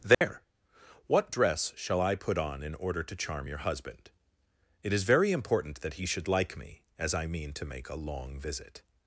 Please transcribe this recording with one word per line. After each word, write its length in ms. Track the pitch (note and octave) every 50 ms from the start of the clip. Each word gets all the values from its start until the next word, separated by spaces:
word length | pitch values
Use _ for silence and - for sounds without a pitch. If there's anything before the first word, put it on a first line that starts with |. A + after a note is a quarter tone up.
| -
There! 380 | G#2 A#2+ - E3 - - - _ _ _ _ _ _ _ - - - - - _
What 260 | - C3+ G3 G3+ -
dress 440 | - B2 A#2+ F2+ D#2 D#2 - - -
shall 240 | - - - G2 F2+
I 160 | F2+ G2 G2+
put 220 | G2 - - F#2+ E2+
on 240 | D#2 D2 C#2 C#2
in 120 | D2 D2+ D#2+
order 280 | - F2+ F#2 E2+ E2 D#2+
to 120 | - -
charm 340 | E2+ - - D#2 D2 C#2
your 100 | C#2 C#2
husband? 540 | - - F2+ D#2+ D#2 - - - - _ - _ _ _ _ _ _ _ _ _ _ _ _ _ _ -
It 80 | B2+
is 100 | G#2 G#2
very 300 | G2 G2+ B2 D#3 G3 G#3
important 480 | F#3 D3 A2 - A#2+ G#2 D2+ D2+ C#2+ -
that 140 | - D#2+ -
he 120 | F#2+ F#2+
should 220 | F2 - F#2+ D#2
like 280 | F#2+ F#2+ F#2+ F#2 - -
me, 280 | - - G1+ - - _ _ _ -
as 160 | D#2+ D#2 F2
I 100 | E2 D#2+
mean 260 | E2 E2+ E2 D2+ D2 C#2+
to 120 | - D2+
make 240 | C#2+ C2 C2 C2 -
a 60 | D2
long 420 | D#2 D2+ D2+ D2 C2+ B1+ C2 C#2
visit." 460 | C#2 C#2 D2+ C#2 - - - _ - _ _ _ _ _